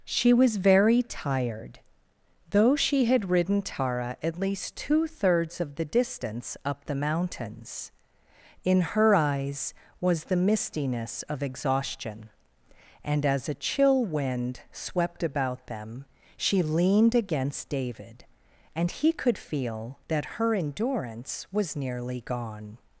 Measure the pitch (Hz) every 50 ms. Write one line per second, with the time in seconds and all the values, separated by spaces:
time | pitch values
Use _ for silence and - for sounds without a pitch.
0 | - - - - - 240 247 240 262 247 214 196 180 196 190 190 208 220 233 247
1 | 240 - - - - 143 135 131 127 120 110 107 - - 123 - _ _ _ _
2 | _ _ _ _ _ _ _ _ _ - - 202 214 247 285 294 - - 285 269
3 | 247 226 254 247 202 180 180 175 170 180 202 202 196 - - - 135 127 123 123
4 | 120 120 123 _ - 165 160 170 190 196 196 - - - _ - - - 302 311
5 | 320 311 - - - 185 175 170 170 160 - - 165 147 143 - 165 151 - 240
6 | 247 - - - - 110 107 120 - - - - _ 143 139 _ _ - 143 139
7 | 147 151 156 170 180 175 - - 120 104 107 110 113 - - - - - _ _
8 | _ _ _ _ _ _ _ - - - _ - _ 180 185 185 175 - - 214
9 | 220 220 208 170 151 147 143 139 139 139 143 - - - - - - _ _ _
10 | 180 180 175 156 - - 185 175 180 196 214 214 - - - 156 143 131 123 117
11 | 113 - - - - - 151 127 143 139 127 - - 143 135 135 - - - -
12 | - 117 104 110 110 110 _ _ _ _ _ _ _ _ - - - - - _
13 | - 147 147 151 139 139 139 135 - - 143 _ - - - - 277 277 269 262
14 | 240 185 151 147 139 131 127 123 123 123 127 - - _ - - - - - 180
15 | 170 175 - - 175 151 135 147 131 131 127 - _ - 117 107 107 110 113 127
16 | 139 _ _ _ _ _ - - - - 202 190 165 151 156 165 175 185 196 208
17 | 226 233 220 240 208 - 160 139 131 143 - - - _ 147 135 131 123 117 -
18 | 104 107 110 120 - _ _ _ _ _ _ _ _ _ _ 156 170 180 - -
19 | - 320 320 - - 254 220 - - - - 143 127 117 113 110 110 123 139 _
20 | _ - 160 151 147 - - - 226 226 220 202 160 147 139 - 214 262 277 202
21 | 135 120 113 113 123 - - - - _ 185 208 202 156 - 147 139 131 123 123
22 | 120 127 127 123 117 - 127 123 120 113 107 107 107 104 107 - _ _ _ _